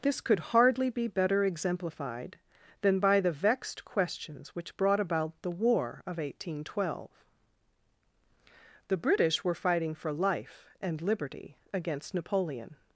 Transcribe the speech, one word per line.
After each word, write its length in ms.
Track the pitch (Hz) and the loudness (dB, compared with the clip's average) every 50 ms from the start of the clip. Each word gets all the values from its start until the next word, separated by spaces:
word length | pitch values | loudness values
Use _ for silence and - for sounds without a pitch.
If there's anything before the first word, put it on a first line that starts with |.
This 180 | - 277 269 - | 2 0 0 0
could 300 | - - 220 160 - - | 2 2 2 2 2 2
hardly 400 | - 226 240 254 247 262 262 254 | 4 6 6 6 4 2 -2 -2
be 180 | 233 240 233 | -2 -2 -4
better 360 | 226 - 190 185 185 196 202 202 | -2 0 0 2 2 2 2 2
exemplified 960 | 196 175 156 - 180 180 180 180 165 - - 147 127 117 120 127 180 - - _ _ _ - - - - _ | 0 -2 0 -2 -2 -2 -2 -4 -8 -6 -6 -6 -6 -6 -8 -8 -10 -12 -18 _ _ _ -20 -20 -20 -12 _
than 180 | - 202 190 190 | 2 2 2 4
by 220 | 185 196 202 202 | 4 6 4 6
the 100 | 180 180 | 4 2
vexed 540 | 156 143 175 208 254 262 - - - - - | 0 4 2 2 2 2 -4 -12 -12 -12 -16
questions 680 | - - 208 180 170 - - - - 151 - 139 - _ | -4 0 0 0 0 -2 -12 -12 -12 -12 -14 -14 -10 _
which 200 | 170 170 - - | -10 -10 -10 -4
brought 240 | - 190 196 202 202 | 0 2 2 2 2
about 400 | 202 165 170 160 156 160 - _ - | 0 0 0 -2 -2 -2 -6 _ -6
the 80 | 180 | -6
War 500 | 170 175 214 240 240 170 127 117 131 143 - | -4 0 2 4 4 4 2 -2 -6 -8 -8
of 100 | 180 175 | -8 -4
eighteen 460 | 165 151 143 - _ - 175 156 147 151 | -4 -4 -6 -6 _ -8 -6 -6 -6 -8
twelve. 480 | - - 202 196 165 135 - 110 - _ _ _ _ _ _ _ _ _ _ _ _ _ _ _ _ _ _ _ _ _ _ _ _ _ _ _ - - - - - - - _ | -6 -4 -2 -2 -2 -2 -6 -8 -14 _ _ _ _ _ _ _ _ _ _ _ _ _ _ _ _ _ _ _ _ _ _ _ _ _ _ _ -20 -20 -20 -20 -20 -20 -20 _
The 100 | - 196 | -2 -2
British 460 | 165 170 262 381 - 185 160 151 - - | 0 2 2 4 4 4 2 2 0 0
were 120 | 180 170 | -2 -2
fighting 380 | - - 180 175 170 165 160 156 | 0 2 2 2 2 0 -2 -4
for 180 | - - 160 | -4 -4 -4
life 560 | 147 147 185 196 170 113 131 - - - - - - _ | -2 0 0 0 0 -2 -4 -10 -18 -20 -20 -20 -14 _
and 180 | - 180 160 147 165 | -4 -4 -4 -2 0
liberty 540 | 190 214 - 147 135 - - - - 143 _ _ _ | -2 -2 -2 -2 -8 -8 -10 -12 -14 -16 _ _ _
against 440 | - 185 160 170 151 143 - - - | -6 -4 -2 -2 -4 -4 -6 -4 -6
Napoleon. 600 | 175 165 - 208 190 185 160 139 120 107 - 151 _ _ _ _ | -6 -2 0 0 0 0 0 -4 -6 -8 -10 -16 _ _ _ _